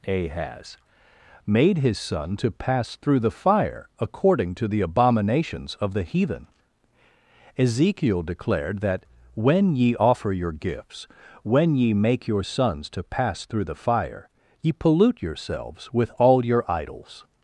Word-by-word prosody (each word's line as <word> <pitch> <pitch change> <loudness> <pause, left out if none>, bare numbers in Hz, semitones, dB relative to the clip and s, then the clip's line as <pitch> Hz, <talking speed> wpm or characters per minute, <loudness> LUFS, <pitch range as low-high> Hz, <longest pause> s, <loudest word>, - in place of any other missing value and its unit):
Ahaz 95 -3 -6 0.7
"made 150 - +4
his 130 - +1
son 95 +4 -5
to - - -1
pass 130 -3 -3
through 140 -2 +2
the 115 -2 +1
fire, 210 - 0
according 180 - +1
to 110 - -3
the 105 0 -1
abominations 110 - +1
of 100 -2 -4
the 105 - -1
heathen". 175 - -3 1.1
Ezekiel 130 - +1
declared 95 +5 -4
that 95 -3 -2 0.3
"when 165 - +3
ye 120 -1 +3
offer 120 -5 +3
your 90 -3 -4
gifts, 75 - -9 0.4
when 145 +7 +3
ye 120 -3 +3
make 115 +4 +1
your 105 -4 -1
sons 75 -4 -2
to - - -9
pass - - -3
through - - -4
the - - -8
fire, - - -3 0.3
ye 160 - +1
pollute 170 - +3
yourselves 80 -5 -9
with 120 -1 +1
all 125 0 +6
your 120 0 +2
idols". - - -7
120 Hz, 140 wpm, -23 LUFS, 100-145 Hz, 1.1 s, all